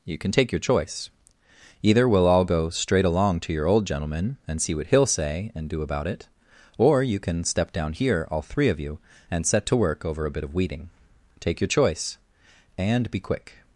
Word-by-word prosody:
You 80 -3 -7
can 95 - -3
take 125 +2 +3
your 90 - -1
choice. - - -1 0.7
Either 115 +5 +6
we'll 95 -6 +5
all 90 +1 +6
go 80 -2 0
straight 95 +2 +2
along 90 +1 +2
to 85 - -5
your 75 -1 -2
old 110 -2 +4
gentleman, 80 - -4
and 80 0 -4
see 85 - 0
what 75 - -6
he'll 135 +1 +6
say 80 +8 -1
and 80 -1 -8
do 80 0 -5
about 75 -1 -4
it, - - -7 0.5
or 130 - +5
you 110 -7 -1
can 85 -3 -4
step - - 0
down 75 0 -4
here, 85 -5 0
all 80 0 -2
three 135 - +1
of - - -2
you, 75 +1 -9 0.3
and 85 -2 -3
set - - +3
to - - +3
work - - 0
over 80 -1 -4
a 75 - -4
bit 75 +2 -7
of 75 - -10
weeding. 90 0 -4 0.5
Take - - -3
your - - +1
choice - - +1 0.6
and 110 +5 0
be 100 - -4
quick." - - -7
85 Hz, 215 wpm, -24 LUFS, 80-100 Hz, 0.7 s, Either